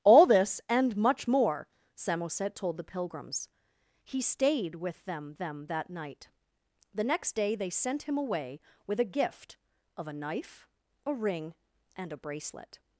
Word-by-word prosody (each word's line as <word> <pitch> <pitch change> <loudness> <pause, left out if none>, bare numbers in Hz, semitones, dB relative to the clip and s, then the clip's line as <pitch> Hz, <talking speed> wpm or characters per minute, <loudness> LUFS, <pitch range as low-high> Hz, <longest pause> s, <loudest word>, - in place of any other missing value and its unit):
All 250 - +13
this 195 - +5
and 245 -1 +4
much 240 +6 +3
more, 240 - +3 0.3
Samoset 170 +3 -2
told 175 -4 -3
the 170 - -6
Pilgrims. 180 +1 -5 0.5
He 265 -1 -4
stayed 255 - +2
with 175 +2 -7
them 150 -5 -7
them 150 -4 -7
that 160 +1 -4
night. 155 -6 -11 0.6
The 210 +1 -1
next 305 - +1
day 210 0 +1
they 195 -4 -4
sent 255 - -1
him 290 -1 -2
away 160 - -3 0.3
with 205 +3 -2
a 240 - +5
gift 260 +7 -3 0.4
of 170 -3 -8
a 155 - -7
knife, 150 - -7 0.4
a 290 - 0
ring, 185 - -3 0.4
and 185 -3 -8
a 150 - -7
bracelet. 150 +1 -9
190 Hz, 155 wpm, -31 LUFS, 160-240 Hz, 0.6 s, All